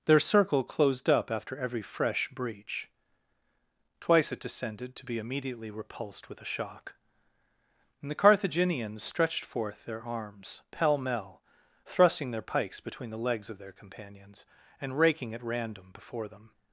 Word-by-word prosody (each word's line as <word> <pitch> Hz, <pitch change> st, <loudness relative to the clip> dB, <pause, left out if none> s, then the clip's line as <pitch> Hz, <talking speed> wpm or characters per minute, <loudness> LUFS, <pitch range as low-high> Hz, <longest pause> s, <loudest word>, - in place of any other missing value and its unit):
Their 155 Hz, -1 st, +9 dB
circle 155 Hz, -5 st, +5 dB
closed 135 Hz, 0 st, +1 dB
up 145 Hz, -3 st, +4 dB
after 115 Hz, +3 st, -4 dB
every 125 Hz, -4 st, -4 dB
fresh 95 Hz, -, -1 dB
breach; 110 Hz, -5 st, -6 dB, 1.1 s
twice 165 Hz, -3 st, +5 dB
it -, -, -5 dB
descended 125 Hz, +2 st, -3 dB
to 135 Hz, -, -7 dB
be 120 Hz, -3 st, -4 dB
immediately 125 Hz, -1 st, -6 dB
repulsed 105 Hz, 0 st, -9 dB
with -, -, -14 dB
a -, -, -3 dB
shock; -, -, -7 dB, 1.1 s
and 140 Hz, -, -8 dB
the 150 Hz, -, -4 dB
Carthaginians 175 Hz, -, +4 dB
stretched 165 Hz, -1 st, +2 dB
forth 105 Hz, -3 st, -6 dB
their 110 Hz, -1 st, -7 dB
arms 110 Hz, -4 st, -5 dB
pell 150 Hz, -3 st, +3 dB
mell, 115 Hz, -8 st, -5 dB, 0.4 s
thrusting 165 Hz, -7 st, +5 dB
their 110 Hz, -2 st, -5 dB
pikes -, -, -2 dB
between 115 Hz, -, -8 dB
the 110 Hz, -, -8 dB
legs 115 Hz, -3 st, -2 dB
of 105 Hz, -, -10 dB
their 95 Hz, -1 st, -14 dB
companions, 100 Hz, 0 st, -15 dB, 0.3 s
and 135 Hz, 0 st, -6 dB
raking 155 Hz, -8 st, +3 dB
at 120 Hz, -, -9 dB
random 115 Hz, -5 st, -5 dB
before 110 Hz, +2 st, -9 dB
them. 110 Hz, +1 st, -21 dB
120 Hz, 150 wpm, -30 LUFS, 110-140 Hz, 1.1 s, Their